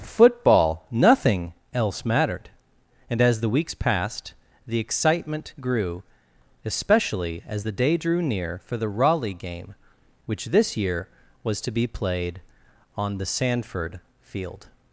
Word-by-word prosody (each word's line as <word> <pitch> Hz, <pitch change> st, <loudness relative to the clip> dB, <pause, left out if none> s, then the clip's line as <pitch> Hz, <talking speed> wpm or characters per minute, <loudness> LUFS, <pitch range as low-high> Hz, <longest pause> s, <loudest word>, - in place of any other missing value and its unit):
Football! 225 Hz, -, +5 dB
Nothing 115 Hz, -, +4 dB, 0.2 s
else 110 Hz, -6 st, -2 dB
mattered. -, -, 0 dB, 0.6 s
And 120 Hz, 0 st, 0 dB
as 120 Hz, -2 st, +4 dB
the 115 Hz, -, 0 dB
weeks 150 Hz, +9 st, 0 dB
passed, -, -, -2 dB, 0.3 s
the 115 Hz, 0 st, -1 dB
excitement 155 Hz, +6 st, 0 dB
grew, 105 Hz, -9 st, -2 dB, 0.6 s
especially 95 Hz, -, +1 dB
as 105 Hz, -1 st, -6 dB
the 110 Hz, -, -3 dB
day 130 Hz, -, +2 dB
drew 170 Hz, +1 st, 0 dB
near 90 Hz, -, -3 dB
for 120 Hz, -, -5 dB
the 110 Hz, -1 st, -3 dB
Raleigh 120 Hz, -, +1 dB
game, 90 Hz, +2 st, -11 dB, 0.5 s
which 110 Hz, -, -5 dB
this 215 Hz, -, +3 dB
year 90 Hz, -5 st, -2 dB, 0.4 s
was 110 Hz, -1 st, -2 dB
to 125 Hz, -, -4 dB
be 115 Hz, +2 st, 0 dB
played 90 Hz, -4 st, -4 dB, 0.6 s
on 100 Hz, -1 st, -3 dB
the 95 Hz, -, -5 dB
Sanford 100 Hz, -7 st, -2 dB, 0.2 s
field. 95 Hz, -3 st, -10 dB
110 Hz, 135 wpm, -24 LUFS, 95-130 Hz, 0.6 s, Football